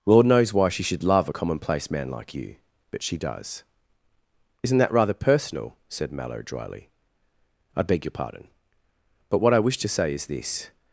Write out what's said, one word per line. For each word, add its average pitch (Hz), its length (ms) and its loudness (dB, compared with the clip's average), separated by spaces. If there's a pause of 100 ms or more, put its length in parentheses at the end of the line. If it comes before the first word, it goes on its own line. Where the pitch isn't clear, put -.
Lord 113 200 8
knows 120 280 4
why 95 160 4
she - 140 -6
should 90 200 -4
love 92 260 2
a - 40 -6
commonplace 80 600 -4
man 69 200 -6
like 58 220 -12
you, 55 240 -12 (340)
but - 120 -10
she - 140 -6
does." 58 480 -10 (1000)
"Isn't 127 160 2
that 127 140 2
rather 107 200 4
personal?" 87 640 0 (120)
said 69 240 -6
Mallow 60 300 -8
dryly. 53 460 -12 (880)
"I - 80 0
beg 87 220 0
your 76 60 -4
pardon. - 380 -10 (800)
But - 100 0
what 117 140 6
I 117 60 6
wish 123 200 2
to 107 100 -4
say 80 240 0
is 71 140 -6
this. - 440 -8 (220)